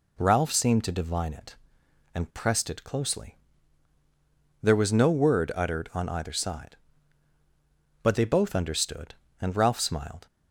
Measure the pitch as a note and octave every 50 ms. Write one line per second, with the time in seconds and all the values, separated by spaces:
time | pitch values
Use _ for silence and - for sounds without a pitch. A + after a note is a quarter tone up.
0 | _ _ _ - F2+ F#2+ G#2+ B2 D#3+ D3+ - - - A#2+ A#2 A2 - - F2 F#2+
1 | E2+ E2 E2+ E2+ E2+ D#2+ D2 - - - - - _ _ _ _ _ _ _ _
2 | _ _ _ F2 E2+ - _ - - A2+ A2+ - - - D#2+ - _ - - C#3
3 | C#3 - - - A1 - _ _ _ _ _ _ _ _ _ _ _ _ _ _
4 | _ _ _ _ _ _ _ _ _ _ _ _ - G#2+ A2 G#2+ G#2+ G2 A2 A2
5 | B2 D#3+ E3+ C#3 C#3 D#3 B2+ F2+ E2 - - F2+ F2 E2+ E2 D#2+ D#2+ - - F2+
6 | F2+ F2 E2+ E2+ D#2 D#2 D2+ - - G2 E2 D#2 - - - _ _ _ _ _
7 | _ _ _ _ _ _ _ _ _ _ _ _ _ _ _ _ _ _ _ _
8 | - A2+ G#2+ - A#2 A2 - F#3 G3+ G3+ - F#2+ E2+ D#2 D#2 - - - - -
9 | D#2 - - _ _ _ _ _ F#2 F#2 F#2 G#2 A2 A#2 A#2 - - - E2+ D2
10 | C#2+ - - E2+ - _ _ _ _ _